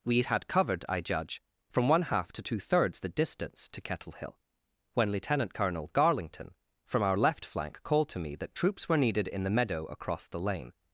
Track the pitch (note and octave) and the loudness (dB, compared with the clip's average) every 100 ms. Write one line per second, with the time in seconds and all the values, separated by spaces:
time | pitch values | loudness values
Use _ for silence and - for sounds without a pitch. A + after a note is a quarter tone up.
0 | A#2+ A#2+ A#2+ G#2+ - F#3 D3 F2+ - F#2 | 4 2 4 0 2 2 2 0 -2 -4
1 | - E2+ D#2+ - _ _ _ - B2 E3 | 0 -2 -2 -10 _ _ _ 0 4 4
2 | D#3+ G2+ F2 - - G#2+ - F3+ G#2 - | 2 -2 -2 -10 -4 -6 2 2 2 0
3 | - - D#3+ - - - - - - F2 | -4 0 0 -2 -6 -8 -10 -8 -8 -8
4 | - - - - _ _ _ _ _ - | -8 -10 -10 -12 _ _ _ _ _ 0
5 | G#2+ G2+ - D3 G#2+ - G2 E2+ D2+ - | 2 0 0 0 0 0 0 0 0 2
6 | D#3+ C3 D#2+ - - _ _ _ _ A#2+ | 4 2 -6 -12 -14 _ _ _ _ 2
7 | G2+ F#2+ C#3 D#3+ - - D2+ - - D3+ | 4 4 2 0 -8 -6 -6 -10 0 2
8 | D3+ F#2 D#2 D2 - - - - - D#3+ | 2 -2 -4 -6 -8 0 0 0 0 4
9 | B2 G#2 G2 F#2+ F#2+ A2 A#2+ E2 D#2 - | 4 2 -2 -2 0 2 2 -2 -4 -8
10 | - E2 - E2+ G2 F#2 B1 _ _ | -4 -4 -4 -4 -4 -4 -8 _ _